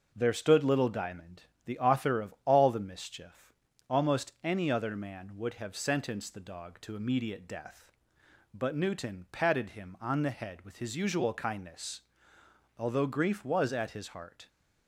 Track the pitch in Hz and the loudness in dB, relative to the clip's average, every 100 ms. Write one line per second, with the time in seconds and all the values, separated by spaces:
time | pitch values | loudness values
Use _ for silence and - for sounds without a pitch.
0 | _ 104 120 110 - 156 139 135 123 104 | _ 0 2 2 6 6 8 4 4 0
1 | 90 87 85 90 _ _ - 127 123 135 | -4 -8 -14 -20 _ _ -8 2 4 4
2 | 147 120 101 - - 139 139 113 95 90 | 4 0 -2 -6 4 6 6 4 -6 -10
3 | - - 87 - - _ _ _ _ 131 | -12 -12 -16 -20 -20 _ _ _ _ 2
4 | 147 135 - _ 160 190 160 120 110 104 | 4 2 0 _ -2 0 2 2 0 -4
5 | 101 95 98 101 117 - 104 - - 143 | -8 -10 -12 -4 -6 -4 -10 -4 0 0
6 | 135 104 - 104 90 90 87 87 - 107 | 0 -6 -8 -14 -12 -12 -12 -14 -10 -6
7 | 113 127 117 95 90 92 73 - - _ | -2 0 -2 -8 -10 -12 -12 -20 -20 _
8 | _ _ _ _ _ 101 127 147 190 196 | _ _ _ _ _ -4 -4 0 -2 -2
9 | 113 92 90 - 170 135 107 110 92 92 | -6 -8 -14 0 2 2 -2 -10 -14 -10
10 | 117 143 147 123 107 87 95 - 120 127 | -2 0 0 -4 -10 -12 -18 -10 -6 -2
11 | 202 170 120 110 117 104 90 82 - - | -2 2 0 0 -4 -4 -10 -12 -12 -12
12 | _ _ _ - - _ _ - 120 127 | _ _ _ -20 -20 _ _ -4 0 2
13 | 143 135 175 202 123 175 135 127 110 104 | 0 2 0 0 0 0 2 0 -4 -6
14 | 98 92 85 _ - _ _ _ | -12 -12 -14 _ -20 _ _ _